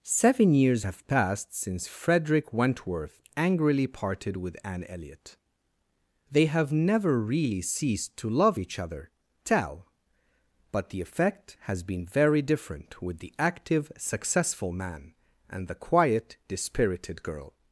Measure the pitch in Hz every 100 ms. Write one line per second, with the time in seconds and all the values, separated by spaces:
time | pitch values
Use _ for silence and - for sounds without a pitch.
0 | - - 233 262 202 143 131 120 101 -
1 | - 135 98 101 - - - 90 - -
2 | - 170 151 156 - 113 127 123 - 85
3 | 76 _ _ - 170 180 151 139 131 -
4 | 98 95 101 95 90 78 98 90 - 90
5 | 73 - - - _ _ _ _ _ _
6 | _ _ _ 143 156 160 147 156 170 220
7 | 190 123 107 147 139 95 - - 147 101
8 | - - 110 120 214 170 92 - 85 78
9 | 78 _ _ _ - 214 85 82 - _
10 | _ _ _ _ _ _ _ 104 92 95
11 | 85 - 185 196 - - - 92 90 90
12 | 87 139 151 151 139 151 - 78 - -
13 | 90 82 90 - 160 175 - 160 147 -
14 | - 107 - 180 165 - 95 87 92 82
15 | 76 _ _ _ _ 92 92 - - 170
16 | 160 110 - - _ 95 - - 110 87
17 | - 85 - 76 67 _ _